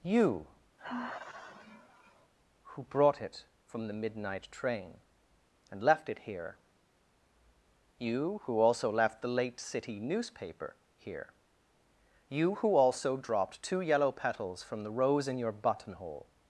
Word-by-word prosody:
You, 190 - +3 2.2
who - - -13
brought 145 +1 +5
it - - -10 0.2
from 115 -1 -8
the 105 - -7
midnight 105 -3 -6
train, - - -4 0.8
and 100 +1 -12
left 155 +4 +5
it - - -5
here! - - -9 1.4
You, 140 - -2
who 115 -4 -1
also 115 0 +5
left 110 0 +2
the 120 - -4
late 125 0 -1
city 105 -4 -6
newspaper 205 - -5 0.2
here! - - -11 1.0
You, 165 +8 +2
who 210 -1 +2
also 130 0 +5
dropped 135 - -2
two 185 0 -1
yellow 145 -5 +4
petals 90 -7 -4
from 110 -1 -8
the 105 - -7
rose 135 +4 +3
in 130 -1 -2
your 115 -2 -2
buttonhole." 105 - -4
125 Hz, 125 wpm, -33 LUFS, 110-155 Hz, 2.2 s, brought